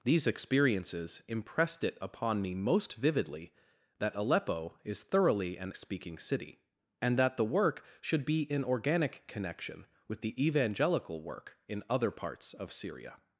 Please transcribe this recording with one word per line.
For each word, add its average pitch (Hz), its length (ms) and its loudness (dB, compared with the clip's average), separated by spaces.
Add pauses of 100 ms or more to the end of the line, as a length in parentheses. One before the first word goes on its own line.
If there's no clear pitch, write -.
These 131 240 4
experiences 101 1000 0
impressed 113 560 -2
it 101 180 0
upon 110 400 0
me 92 140 -2
most 117 400 0
vividly 95 580 -2 (460)
that 107 160 0
Aleppo 104 680 0
is 104 200 -6
thoroughly 107 540 2
an 92 180 -6
Speaking 87 420 -6
city, - 460 -6 (360)
and 123 180 2
that 131 200 2
the 110 80 4
work 160 380 0 (180)
should 151 240 0
be 156 160 2
in 143 220 0
organic 139 640 0
connection 87 580 -6 (220)
with 107 140 -6
the 123 240 0
evangelical 135 760 2
work - 360 -10 (100)
in 104 200 -6
other 120 240 2
parts - 400 -8
of 95 200 -8
Syria. 64 480 -8 (200)